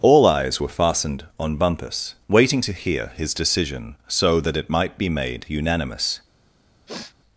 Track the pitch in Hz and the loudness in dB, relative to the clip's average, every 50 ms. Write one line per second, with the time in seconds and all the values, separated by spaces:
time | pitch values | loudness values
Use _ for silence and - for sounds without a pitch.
0 | 101 120 143 156 123 92 78 71 67 65 - - 73 69 - - 87 85 82 - | 8 8 8 8 8 6 4 4 0 -2 -2 -4 -6 -6 -2 0 0 2 2 0
1 | - 78 71 67 76 - _ - 80 78 76 73 90 87 85 76 - - - - | -4 -4 -6 -8 -10 -16 _ -8 -6 -4 -2 0 0 0 0 -2 -6 -10 -10 -10
2 | - - - _ _ - 98 110 131 127 147 131 120 - 90 - - 92 80 62 | -10 -12 -16 _ _ 4 6 6 6 6 2 -2 -2 -4 -8 -6 -4 -2 -2 -2
3 | 57 - - - 80 73 - - 82 - - 98 85 69 71 62 57 57 - _ | -4 -8 -6 -6 -6 -6 -4 -2 -2 0 0 0 -2 -2 -6 -10 -12 -14 -16 _
4 | _ - - - 101 87 85 82 71 82 71 78 78 - 78 82 92 90 - - | _ -6 -2 0 2 4 2 2 2 0 -2 -4 -4 -2 0 0 0 -2 -4 -4
5 | 104 90 80 73 65 62 62 57 - - 78 73 76 80 85 85 73 64 55 - | -4 -2 -2 -2 -4 -4 -6 -10 -8 -6 -6 -4 0 0 0 -2 -2 -6 -6 -6
6 | - - - - _ _ _ _ _ _ _ _ _ _ _ _ _ - - - | -6 -6 -6 -8 _ _ _ _ _ _ _ _ _ _ _ _ _ -16 -14 -14
7 | - - _ _ _ _ _ | -14 -16 _ _ _ _ _